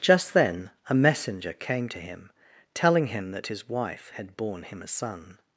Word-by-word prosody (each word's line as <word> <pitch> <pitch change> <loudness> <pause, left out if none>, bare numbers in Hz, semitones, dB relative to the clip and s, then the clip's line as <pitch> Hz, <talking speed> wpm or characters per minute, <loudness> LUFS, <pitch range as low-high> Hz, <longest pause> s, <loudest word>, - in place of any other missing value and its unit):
Just 180 -1 +6
then 90 +3 +3 0.2
a 130 - +3
messenger 100 - +3
came 125 -1 -3
to 90 - -9
him 90 +1 -14 0.4
telling 170 -3 +5
him 100 -5 -6
that 95 - -7
his 105 -3 -8
wife 120 0 -5
had 95 -3 -12
borne 105 -6 -6
him - - -14
a - - -14
son. - - -6
110 Hz, 185 wpm, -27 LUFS, 95-130 Hz, 0.4 s, Just